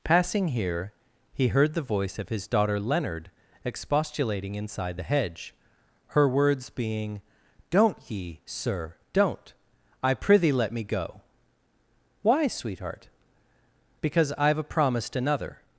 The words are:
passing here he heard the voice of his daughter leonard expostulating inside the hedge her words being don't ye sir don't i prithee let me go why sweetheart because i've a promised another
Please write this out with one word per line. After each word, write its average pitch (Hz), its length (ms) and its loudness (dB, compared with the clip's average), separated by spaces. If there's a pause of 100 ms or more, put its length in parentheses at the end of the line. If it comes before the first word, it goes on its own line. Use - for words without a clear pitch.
passing 180 460 2
here 95 440 -2 (400)
he 127 160 2
heard 139 240 2
the 165 80 -2
voice 101 380 -2
of 98 100 -8
his 107 180 -4
daughter 104 320 2
leonard 104 500 -4 (340)
expostulating 113 920 -2
inside 98 440 -6
the 82 60 -6
hedge 92 500 -4 (540)
her 147 200 4
words 139 420 2
being 107 520 -4 (480)
don't 208 280 4 (120)
ye 90 360 -6
sir 87 500 -6 (180)
don't 185 400 0 (480)
i 131 120 2
prithee 170 380 4
let 120 200 2
me 113 120 -4
go - 380 -4 (1000)
why 277 260 4
sweetheart - 600 -6 (920)
because 151 360 2
i've 147 200 2
a 156 60 -4
promised 127 520 0
another 131 440 -2 (200)